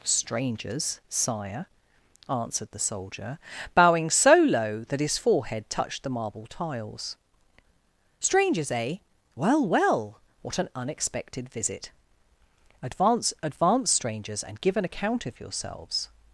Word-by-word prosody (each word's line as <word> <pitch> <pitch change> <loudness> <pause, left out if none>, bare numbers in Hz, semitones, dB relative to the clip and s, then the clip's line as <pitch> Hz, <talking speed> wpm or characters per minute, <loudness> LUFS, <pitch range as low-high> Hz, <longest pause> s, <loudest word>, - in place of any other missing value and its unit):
"Strangers, 130 +5 -1
Sire," 105 -5 -2 0.6
answered - - -3
the - - -15
soldier, 100 +7 -4 0.4
bowing 170 -2 +7
so 275 - +9
low 115 - +2
that 140 +3 -4
his 150 - +1
forehead - - 0
touched - - -4
the 135 - -5
marble 110 -2 -7
tiles. 120 -11 -8 1.0
"Strangers, 370 - +3
eh? 120 - -3 0.4
Well, 285 +8 +3
well; 205 - +1 0.2
what - - -7
an - - -2
unexpected 130 0 -5
visit! 115 -5 -4 0.9
Advance 190 - +2
Advance, 175 - +2
strangers, 105 -3 0
and 105 - -14
give 190 +3 +1
an 210 - +1
account 220 +7 -3
of - - -9
yourselves." - - -5
140 Hz, 120 wpm, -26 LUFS, -, 1.0 s, so